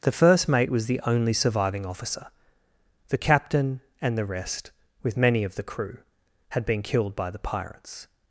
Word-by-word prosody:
The 135 - +2
first 175 +4 +7
mate 130 -4 +3
was 115 -3 0
the 125 0 0
only 115 -1 +2
surviving 100 -4 +1
officer; 90 0 -6 0.8
the - - +1
captain 140 -3 +2 0.2
and 120 -3 -1
the 110 - -1
rest, 90 -4 -6 0.3
with - - -2
many 120 -3 +4
of 95 -1 -6
the - - -6
crew, - - -8 0.5
had 125 - -3
been 110 -2 0
killed 105 -2 -1
by 90 -3 -4
the 105 +4 -12
pirates. - - -8
115 Hz, 175 wpm, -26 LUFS, 100-130 Hz, 0.8 s, first